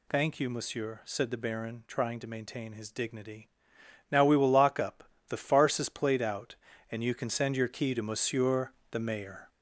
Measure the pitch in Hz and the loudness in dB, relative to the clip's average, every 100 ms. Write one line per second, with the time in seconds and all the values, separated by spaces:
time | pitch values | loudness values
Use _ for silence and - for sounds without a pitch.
0 | _ 143 156 - 131 120 - 120 110 110 | _ -2 -2 -2 -4 -4 -6 -6 -8 -10
1 | - - 120 117 117 113 113 117 - - | -10 -4 -4 -2 -4 -4 -6 -12 -8 -2
2 | 120 117 117 113 107 123 113 107 107 - | -2 -4 -10 -10 -10 -12 -12 -12 -12 -6
3 | 117 113 104 107 - _ _ _ - - | -6 -8 -14 -16 -20 _ _ _ -20 -20
4 | _ 143 143 147 135 135 139 - 98 _ | _ 4 6 6 6 8 6 4 -6 _
5 | - _ _ 117 - 139 151 - 135 - | -20 _ _ -10 4 6 6 2 -6 -2
6 | 143 131 113 101 - - _ - _ 113 | 0 2 0 -4 -10 -20 _ -20 _ -4
7 | 120 120 120 - 139 131 123 - 139 117 | -2 -2 -4 -2 0 2 0 0 -2 0
8 | 107 110 - 135 127 131 131 _ _ 117 | -2 -2 -2 0 2 0 -2 _ _ -6
9 | 113 107 95 - - _ | -4 -6 -8 -14 -20 _